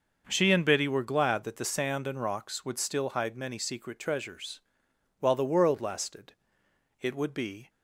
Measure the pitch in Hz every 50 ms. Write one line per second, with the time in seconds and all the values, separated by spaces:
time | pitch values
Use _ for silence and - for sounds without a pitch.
0 | _ _ _ _ _ - - - 185 190 190 180 156 151 147 139 143 143 135 135
1 | 120 113 135 147 147 127 113 107 113 117 113 - 120 - - - 139 135 139 139
2 | 135 135 131 135 120 107 101 107 - - - - - 131 123 - - - - 143
3 | 135 131 - 127 113 113 113 123 131 131 123 110 - - 127 117 - 123 117 _
4 | - 160 151 135 - 107 87 - - - - - _ _ _ _ _ _ _ _
5 | _ _ _ _ - 131 131 127 139 131 156 180 180 160 139 117 117 104 95 85
6 | - - - - - - _ _ _ _ _ _ _ _ _ _ _ _ _ _
7 | - 127 131 139 147 147 139 143 123 104 98 107 123 _ _ _